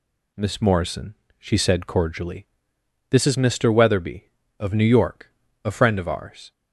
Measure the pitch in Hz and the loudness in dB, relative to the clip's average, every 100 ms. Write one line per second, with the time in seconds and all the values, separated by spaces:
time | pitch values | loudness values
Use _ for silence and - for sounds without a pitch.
0 | _ _ _ - 101 - 107 90 90 - | _ _ _ -6 -6 0 2 2 0 -8
1 | 104 - _ _ - 104 - 90 - 95 | -12 -18 _ _ -2 0 2 0 0 -2
2 | 80 80 87 - _ _ _ _ _ _ | -2 -6 -10 -12 _ _ _ _ _ _
3 | _ 131 151 131 127 - 120 110 113 101 | _ 0 2 0 -2 0 2 4 4 2
4 | 85 - _ _ _ _ 104 107 110 120 | -4 -14 _ _ _ _ -4 0 4 4
5 | 85 - - _ _ _ 113 - 120 101 | 2 -6 -20 _ _ _ -10 0 0 0
6 | 87 76 - - - _ _ | -6 -8 -10 -20 -20 _ _